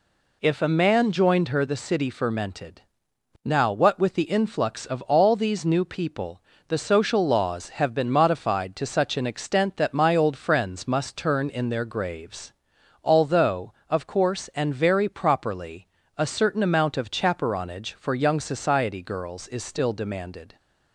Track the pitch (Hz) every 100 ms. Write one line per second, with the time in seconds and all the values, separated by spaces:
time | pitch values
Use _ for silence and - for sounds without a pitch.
0 | _ _ _ _ 151 143 156 160 185 226
1 | 240 165 185 180 165 143 135 139 - 165
2 | 131 - 120 110 101 92 85 - _ _
3 | _ _ _ _ - 147 117 104 185 -
4 | 185 - 165 202 214 - 113 - - 127
5 | - 151 202 220 214 208 160 170 180 -
6 | 165 - 87 87 _ _ _ 160 - 202
7 | 208 220 170 113 92 87 - - 143 120
8 | 120 139 160 165 117 98 95 - 139 -
9 | 139 - 123 - - 190 196 - 151 143
10 | 160 170 156 139 - 151 98 92 - 127
11 | 131 - 165 139 143 123 123 117 117 113
12 | 92 82 85 - - _ _ _ _ _
13 | - 160 147 170 127 92 101 _ _ 156
14 | - 202 185 190 - - 147 131 165 190
15 | 202 - 170 139 117 95 82 82 _ _
16 | _ - 151 - 214 214 190 165 156 143
17 | 117 - 185 175 123 98 90 90 110 -
18 | - 127 147 156 - 131 - 139 113 95
19 | 87 95 90 90 - 123 - - 127 107
20 | 104 95 90 85 85 - _ _ _